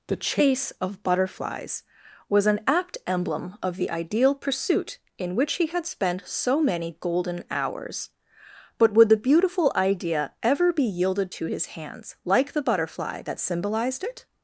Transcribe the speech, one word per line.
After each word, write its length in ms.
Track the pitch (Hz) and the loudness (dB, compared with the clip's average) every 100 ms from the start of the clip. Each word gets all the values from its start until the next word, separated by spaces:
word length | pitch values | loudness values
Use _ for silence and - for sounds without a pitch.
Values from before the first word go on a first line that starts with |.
| - | -4
The 80 | |
chase 560 | 185 - - 285 262 - - | -4 -2 2 4 2 -4 -6
of 220 | 185 196 | -6 -4
butterflies 800 | - 180 190 - - 123 - - _ _ - - _ | 0 2 0 -2 -8 -6 -10 -12 _ _ -20 -20 _
was 200 | 202 202 | 2 4
an 140 | 208 - | 0 2
apt 300 | 320 349 - | 0 -2 -10
emblem 520 | - 180 175 156 180 185 | -4 -2 -2 -4 -6 -6
of 140 | 190 180 | -6 -4
the 120 | 180 | -4
ideal 440 | 165 165 214 262 | -4 -4 2 2
pursuit 640 | 277 - - - 262 - - _ _ | 2 -4 -4 0 0 -2 -14 _ _
in 180 | 175 | -4
which 180 | 185 285 | -2 -2
he 140 | - 330 | -2 -2
had 180 | 349 | -2
spent 380 | 320 - 185 185 | -8 -4 -2 -2
so 360 | - - - 294 | -6 -4 0 2
many 360 | 285 175 170 156 | 2 0 -6 -6
golden 440 | 175 170 180 175 - | -2 -2 -2 -6 -6
hours; 580 | 156 135 - - - - _ _ _ - - - _ | -4 -4 -6 -8 -8 -10 _ _ _ -20 -20 -20 _
but 160 | 220 | 4
would 160 | 208 220 | 8 8
the 80 | 214 | 6
beautiful 540 | 254 311 359 - 320 | 6 4 4 2 0
idea 580 | - 190 196 175 156 147 _ | 2 0 0 0 -2 -2 _
ever 320 | 220 285 359 | 0 2 2
be 100 | 339 | 2
yielded 480 | 240 175 185 190 185 | 0 2 0 0 -2
to 140 | - 160 | -4 -6
his 200 | - - | -4 -6
hands 500 | - 156 - - - | -8 -12 -12 -16 -12
like 280 | 175 202 277 | 2 2 2
the 100 | 302 | 0
butterfly 600 | 262 185 160 - 165 175 | 0 0 -2 -4 -6 -6
that 160 | 185 - | -8 -8
symbolized 640 | - 175 202 220 247 254 | -4 -2 -2 -2 -2 -4
it? 220 | 466 508 - _ | -8 -10 -20 _